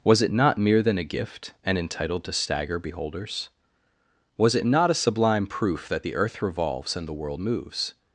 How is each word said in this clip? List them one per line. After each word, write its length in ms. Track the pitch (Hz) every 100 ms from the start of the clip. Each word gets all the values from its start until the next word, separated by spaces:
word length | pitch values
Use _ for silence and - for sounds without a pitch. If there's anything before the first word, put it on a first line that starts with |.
Was 180 | - 110
it 100 | 113
not 260 | 107 139 -
mere 260 | 104 110
than 140 | 110 98
a 60 |
gift, 500 | 82 - 113 - - _
and 140 | - 92
entitled 460 | 85 - 82 87
to 80 | -
stagger 460 | - - 73 76 85
beholders? 720 | 80 82 78 85 104 - - _ _ _ _ _ _ _ _ -
Was 180 | 117
it 100 | 117
not 260 | 117 147 170
a 40 |
sublime 520 | 160 - 110 110 107 98
proof 400 | - 104 78 -
that 160 | 80
the 140 | - 73
earth 260 | 107 -
revolves 540 | 101 85 80 65 - 90
and 120 | 80
the 60 |
world 280 | 76 76 73
moves? 580 | 101 110 - - - _ _